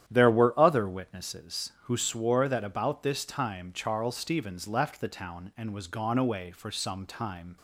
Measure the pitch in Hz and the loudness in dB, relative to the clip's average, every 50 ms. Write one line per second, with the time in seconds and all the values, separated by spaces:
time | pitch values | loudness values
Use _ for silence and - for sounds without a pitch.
0 | _ _ 107 123 123 120 110 113 120 120 - 147 151 175 156 123 101 95 92 92 | _ _ 8 10 10 10 10 8 6 6 8 6 6 6 6 4 0 -2 -6 -8
1 | 90 - - 92 - - - 90 78 87 - - - - - - - - 120 117 | -10 -12 -14 -12 -12 -12 -12 -12 -14 -10 -10 -8 -8 -10 -12 -18 -4 -4 -2 -2
2 | - - - 117 113 117 120 127 135 139 131 117 101 104 92 110 107 135 147 - | -2 -4 -4 -2 0 2 2 2 2 2 0 -2 -4 -4 -4 -2 -2 -2 -2 -2
3 | - 139 143 - - - - - 131 110 98 90 90 90 90 - - 113 110 107 | -4 -4 -4 -4 -8 -8 -4 -4 -2 -2 -4 -8 -10 -10 -10 -6 -4 -2 -2 0
4 | 113 123 120 - - - 165 160 104 101 90 90 - 107 107 123 151 147 - - | -2 -4 -4 -6 -4 -2 -2 -2 -2 -6 -10 -10 -8 -2 0 0 0 0 -2 -8
5 | - - - - 98 87 87 87 87 98 _ - 113 110 101 101 92 87 - 110 | -8 -8 -6 -8 -10 -10 -10 -12 -14 -14 _ -10 -8 -8 -8 -8 -10 -8 -8 -4
6 | 110 110 117 127 131 123 107 95 90 87 85 - - 110 - - - 117 95 95 | -2 0 0 0 0 0 -2 -4 -8 -12 -14 -12 -12 -10 -8 -6 -6 -6 -6 -6
7 | 95 - - - 120 104 92 87 85 87 87 _ | -8 -12 -8 -8 -6 -6 -6 -10 -12 -16 -16 _